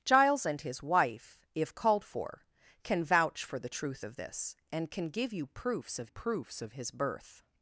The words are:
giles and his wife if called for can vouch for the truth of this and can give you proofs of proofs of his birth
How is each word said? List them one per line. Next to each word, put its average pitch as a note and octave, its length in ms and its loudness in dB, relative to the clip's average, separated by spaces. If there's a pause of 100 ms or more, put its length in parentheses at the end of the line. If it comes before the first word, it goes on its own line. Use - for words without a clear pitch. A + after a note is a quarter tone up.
giles C4+ 440 6
and D3 140 -2
his B2+ 200 -8
wife C#3+ 720 0
if D#3+ 220 -2
called G#3+ 280 4
for - 420 -8 (380)
can F3 200 0
vouch E3 400 2
for - 160 -6
the B2+ 100 -8
truth - 340 -6
of A2 140 -10
this - 400 -10 (160)
and D#3+ 180 -4
can E3+ 200 -4
give A3 240 -4
you D#3 120 -4
proofs - 540 -6
of A2+ 100 -10
proofs - 580 -6
of G#2+ 100 -10
his B2 200 -8
birth B2+ 500 -6 (200)